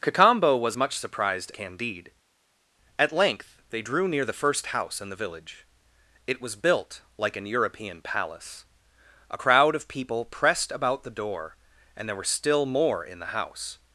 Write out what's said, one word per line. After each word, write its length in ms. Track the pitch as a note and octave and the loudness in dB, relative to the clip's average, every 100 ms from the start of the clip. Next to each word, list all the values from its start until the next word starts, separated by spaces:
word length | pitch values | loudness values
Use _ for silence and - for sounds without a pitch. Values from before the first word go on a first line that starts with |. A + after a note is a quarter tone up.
Cacambo 560 | - D#3+ G3+ A#3+ E3 B2+ | 0 8 8 8 4 4
was 200 | A#2 A2+ | 2 0
much 220 | C3+ - | -2 -2
surprised 520 | A2 - G2+ F#2 - | -8 -2 -2 -2 -6
Candide. 640 | - G2 F#2 A#2+ F2+ - _ _ _ _ _ _ _ _ - | -10 -10 -8 -8 -8 -16 _ _ _ _ _ _ _ _ 0
At 140 | D3 | 2
length 480 | D#3+ F#3+ G#2 - - _ | 4 2 2 -12 -20 _
they 140 | A2+ | -8
drew 260 | A2 D3+ F#3+ | -2 -2 0
near 160 | D3 | 0
the 80 | A#2 | -2
first 340 | - C#3+ C#3 - | 0 0 0 -4
house 320 | B2 E2+ - | -4 -4 -8
in 120 | G2+ | -10
the 120 | F#2+ | -8
village. 440 | G#2 E2 E2 - _ _ _ _ _ _ - | -8 -8 -16 -20 _ _ _ _ _ _ -8
It 140 | C3 | -6
was 140 | B2 | -6
built 480 | G#2 E3 D3 - - _ - | -2 2 2 -2 -18 _ -4
like 180 | G#2 G2+ | -4 -2
an 80 | |
European 560 | G2+ A#2+ G#2+ - G#2 E2+ | -4 -2 -2 -4 -14 -12
palace. 640 | - G2+ E2+ D#2+ - - - _ _ _ - - _ | -6 -4 -4 -8 -16 -18 -20 _ _ _ -20 -20 _
A 80 | |
crowd 400 | - C3 B2+ D3+ | -2 6 8 8
of 140 | D3+ - | 4 -6
people 360 | C3+ B2+ A2+ | -8 -4 -4
pressed 460 | A2+ - D3+ E3+ - | -4 2 2 4 -4
about 320 | D#3+ C3 C3+ | -2 0 -2
the 80 | - | -6
door, 460 | A2 G#2 F#2 D#2+ - _ _ _ - | -6 -4 -4 -8 -14 _ _ _ -10
and 120 | A2 | -6
there 60 | |
were 240 | G2 F2+ - | -4 -2 -2
still 260 | D3 D3 | 2 2
more 400 | C#3 C3 D#3+ F#2+ | 2 2 2 0
in 140 | E2+ F2 | -6 -10
the 160 | E2 | -6
house. 440 | A2+ D2 - - - _ | -4 -6 -8 -12 -14 _